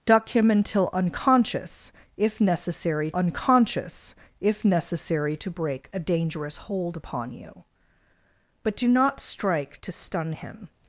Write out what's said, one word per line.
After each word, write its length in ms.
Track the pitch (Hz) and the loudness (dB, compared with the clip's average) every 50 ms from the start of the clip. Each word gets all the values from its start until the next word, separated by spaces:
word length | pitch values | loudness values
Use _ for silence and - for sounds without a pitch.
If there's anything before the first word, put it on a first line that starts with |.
| _ | _
Duck 240 | - 220 220 220 - | 6 6 6 4 2
him 200 | - 233 220 220 | 2 4 4 6
until 400 | 214 208 202 - - 202 185 - - | 4 4 2 2 0 0 0 0 0
unconscious 960 | 185 185 175 - - - 262 262 254 226 - - 123 - 170 - - - - _ - - _ _ | 0 -2 -2 -2 0 4 4 6 6 4 2 -2 -6 -6 -6 -6 -6 -6 -8 _ -20 -20 _ _
if 240 | - 202 220 - - | -2 -2 -2 2 2
necessary 680 | 214 190 175 - - 180 170 - - 170 156 151 151 160 - | 2 2 2 0 -2 -4 -4 -2 -2 -2 0 0 -2 -2 0
unconscious 1000 | 180 180 175 - - - - 254 254 233 - - - - - - - - - - _ - _ _ _ | 0 0 0 -2 0 2 4 6 6 6 4 0 -6 -6 -6 -10 -10 -10 -10 -12 _ -20 _ _ _
if 240 | - 208 214 - - | 0 0 0 2 2
necessary 720 | 202 185 165 - - 175 160 - - 170 151 147 147 156 | 2 2 2 0 -2 -6 -6 -2 -2 -2 -2 0 -2 -4
to 140 | 156 - 190 | -4 -8 -10
break 380 | 170 - 160 151 135 131 - - - | -6 -4 -4 -4 -4 -6 -8 -10 -8
a 60 | 190 | -6
dangerous 560 | 156 - 175 165 165 160 - 156 147 147 - | -2 0 0 0 0 -2 -4 -4 -6 -6 -6
hold 400 | - - - 202 190 180 170 170 | -8 -6 -6 -4 -4 -4 -4 -6
upon 360 | 160 - - - 127 117 127 | -8 -10 -8 -8 -6 -6 -8
you: 340 | 123 - - - - 180 - _ _ _ _ _ _ _ _ _ _ _ _ _ _ _ _ _ _ _ _ | -10 -12 -14 -16 -18 -20 -20 _ _ _ _ _ _ _ _ _ _ _ _ _ _ _ _ _ _ _ _
but 120 | 214 202 | -4 -2
do 120 | - 240 240 | 0 2 4
not 320 | 247 254 262 277 277 - | 4 4 4 2 0 -2
strike 600 | - - - - - 196 175 151 143 - - - | -4 -4 -4 -2 0 0 0 0 -2 -6 -12 -12
to 100 | - - | -12 -10
stun 400 | - - - - - 175 156 160 | -8 -8 -8 -4 -4 -4 -4 -4
him. 400 | 156 - - - - 220 220 - _ _ _ | -6 -8 -10 -14 -14 -14 -18 -20 _ _ _